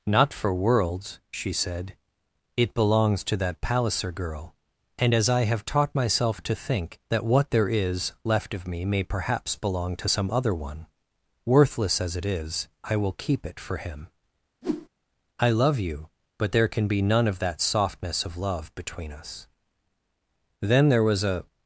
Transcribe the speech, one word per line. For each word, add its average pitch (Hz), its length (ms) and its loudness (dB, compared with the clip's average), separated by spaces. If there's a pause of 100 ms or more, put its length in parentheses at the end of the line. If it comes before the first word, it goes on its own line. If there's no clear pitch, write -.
"Not 113 280 4
for 101 200 0
worlds," 92 640 0 (100)
she - 240 -6
said. 90 420 -6 (600)
"It 117 160 0
belongs 107 500 2
to - 140 -2
that 90 240 -4
Palliser 120 500 -2
girl. 82 440 -8 (420)
And 120 180 2
as 110 160 2
I 123 140 2
have 110 220 -2
taught 147 300 0
myself 120 460 0
to 113 140 -2
think - 520 -6
that 113 180 0
what 135 260 2
there 107 180 4
is 92 420 -2 (120)
left 113 300 0
of 92 140 -8
me 87 160 -4
may 98 180 0
perhaps 101 540 -4
belong 90 420 -2
to - 120 -4
some 98 240 0
other 117 240 0
one, 76 320 -8 (580)
worthless 123 560 4
as 87 160 -2
it 87 80 -4
is, 82 420 -4 (160)
I 110 140 0
will 101 160 0
keep - 320 -2
it - 160 -10
for - 160 -6
him. 73 320 -10 (1300)
I 120 100 4
love 127 280 2
you, 78 300 -6 (300)
but 104 160 -2
there 113 160 4
can 107 180 0
be 101 140 2
none 110 260 4
of 95 120 -2
that 90 200 -4
softness - 680 -2
of 82 120 -8
love 87 380 -4
between 80 360 -10
us." - 360 -16 (1120)
Then 131 300 4
there 117 140 6
was 104 200 2
a 92 220 -2 (200)